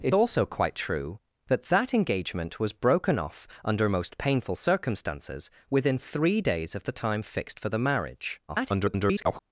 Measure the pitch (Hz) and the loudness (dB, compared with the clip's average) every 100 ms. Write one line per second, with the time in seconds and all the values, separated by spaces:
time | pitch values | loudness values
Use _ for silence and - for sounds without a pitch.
0 | 135 190 233 - 98 - 85 - - 80 | 4 4 4 2 0 0 -2 -2 -4 -2
1 | 69 101 _ _ _ 131 - 185 247 233 | -4 -10 _ _ _ 0 4 2 2 0
2 | 185 98 90 92 85 - 110 - 123 175 | 2 0 -2 -4 -6 -2 -4 0 2 2
3 | - 127 76 - - - - 107 107 92 | 2 0 -2 -10 -18 -8 -2 2 2 2
4 | 87 - 139 135 - 90 - 185 - 104 | -2 -2 0 0 0 -2 2 2 0 -4
5 | - 73 - 71 - _ _ 135 139 127 | -4 -6 -8 -8 -10 _ _ 2 2 0
6 | - 147 165 214 185 85 82 101 - - | -4 0 2 2 0 0 -2 -4 -6 -4
7 | 110 107 - - - - 104 110 135 135 | -2 -2 -2 -6 -6 -6 -4 0 0 0
8 | 71 64 - - - 180 262 98 98 98 | -4 -8 -12 -12 -6 -4 0 0 2 2
9 | 101 101 113 - _ | 2 2 -2 -4 _